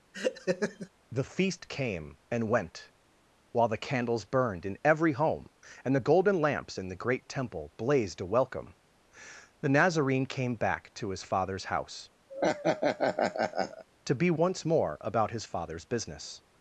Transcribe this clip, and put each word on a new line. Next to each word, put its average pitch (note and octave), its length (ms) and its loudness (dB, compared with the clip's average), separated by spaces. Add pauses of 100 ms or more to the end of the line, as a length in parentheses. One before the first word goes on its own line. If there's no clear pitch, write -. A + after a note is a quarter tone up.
(1120)
The B2+ 120 0
feast - 440 0
came E2+ 500 -6 (140)
and A#2 180 0
went. G#2 400 0 (640)
While A#2 160 4
the G#2+ 100 0
candles A#2+ 480 -2
burned G#2+ 400 0
in G2 180 -6
every D#3 280 6
home, A2+ 340 0 (380)
and C3 120 2
the C#3 60 4
golden F3+ 400 4
lamps C3 380 0
in F#2 100 -8
the F#2 80 -8
great B2 320 -2
Temple F2 480 -8
blazed A2+ 460 0
a F#2+ 40 -4
welcome, F2+ 480 0 (840)
the D3 80 -2
Nazarene C#3 580 4
came B2 300 -4
back F#2 380 -2
to G#2 160 -6
His F#2 120 -6
Father's F#2+ 440 -2
house, - 440 -4 (2000)
to D#3 80 2
be F3 160 2
once E3+ 340 2
more A#2 380 2
about G#2+ 300 0
His A2+ 120 -6
Father's E2 400 -8
business. - 560 -8 (200)